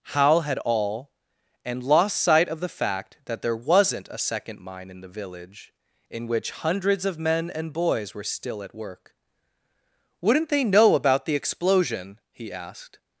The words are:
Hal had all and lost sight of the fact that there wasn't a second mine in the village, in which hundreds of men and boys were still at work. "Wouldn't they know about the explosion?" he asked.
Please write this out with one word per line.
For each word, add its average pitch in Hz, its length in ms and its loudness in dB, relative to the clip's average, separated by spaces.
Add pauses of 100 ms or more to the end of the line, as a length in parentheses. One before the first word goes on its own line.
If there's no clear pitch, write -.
Hal 147 380 4
had 143 180 -4
all 113 520 -2 (520)
and 123 200 -6
lost 160 380 4
sight 170 280 4
of 160 100 -6
the 170 100 -6
fact 98 560 -4
that 117 160 -6
there 117 140 0
wasn't 127 540 2
a - 80 -10
second 110 420 -6
mine 92 300 -12
in 92 120 -14
the 92 60 -12
village, 92 680 -12 (360)
in 117 180 -6
which 113 240 0
hundreds 185 540 0
of 180 140 -2
men 165 300 0
and 160 220 -6
boys 139 420 0
were 104 100 -8
still 107 400 -6
at 95 120 -12
work. 104 400 -12 (1040)
"Wouldn't 277 300 2
they 285 140 0
know 208 320 6
about 135 300 2
the 151 100 0
explosion?" 139 840 0 (120)
he 110 200 -10
asked. 90 480 -12 (200)